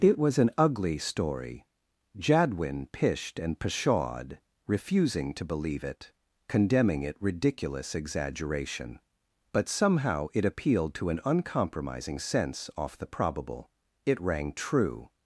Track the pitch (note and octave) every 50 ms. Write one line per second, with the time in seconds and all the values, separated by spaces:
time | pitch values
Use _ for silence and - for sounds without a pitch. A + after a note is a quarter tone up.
0 | - F#3 G#3 - D3+ D3 B2+ C#3+ A#2+ A#2 - - D#3 D#3+ C3+ G2+ F#2+ E2+ D#2+ D2
1 | - - - - F2 D2+ C#2 B1+ B1 B1 B1 A#1+ _ _ _ _ _ _ _ _
2 | _ _ _ G2+ E2+ - D3+ D#3+ F3 C#3+ G2+ E2 E2 C#2 C#2 C#2+ C2+ - - -
3 | D#3 A#2 D#2 - - - - - E2 E2 D#2+ _ - G#2 - - - D3 A#2+ F2+
4 | C2+ A#1+ A#1+ B1 B1+ C2+ - - _ _ _ _ _ - G#2 G2 - - F#3+ G3
5 | F3 C3 - E2+ C2+ C#2 D2 - F#2 D#2 E2 D2+ D2+ D#2+ C#2+ C#2 - C#2 C2+ _
6 | - - _ _ _ _ _ _ _ - - A2 G2+ F#2+ B2+ C3 A#2+ G2+ D#2+ C#2
7 | C#2 D2 - _ G2 G2+ F2+ E2+ C3+ C#3+ C3+ - F2+ D2 C#2 C2+ C2 - - E2+
8 | D2+ D2 - E2 C#2+ C#2+ C#2 D2 D#2+ D2 D2+ C#2+ C#2 - - - C2 A#1+ A#1+ -
9 | _ _ _ _ _ _ _ _ _ _ - - G3+ - - - G#3+ G3+ F#3 D#3
10 | C3 C3 E2+ D2 D2+ - - A2+ F#2 G2 - - - D#3 B2 F2+ D#2+ D#2 D2 -
11 | G2+ E2+ E2 E2 - C3 D#3 F3 E3+ - - C#3+ D3+ D#3 - D#2+ C#2+ C2+ B1+ B1
12 | C2 D#2+ D2 C#2 - - - B2+ F2+ C2+ C2 - - - _ - D2+ C#2 - _
13 | - - - - A2 E2 C#2+ D2+ C2+ - A#1 B1 - _ _ _ _ _ _ _
14 | _ C#3 C3+ F#2 F2 F2+ E2 D2 D2 D2 C#2+ - - - - C3+ G#2+ C#2+ A#1 A1+
15 | A#1 - _ _ _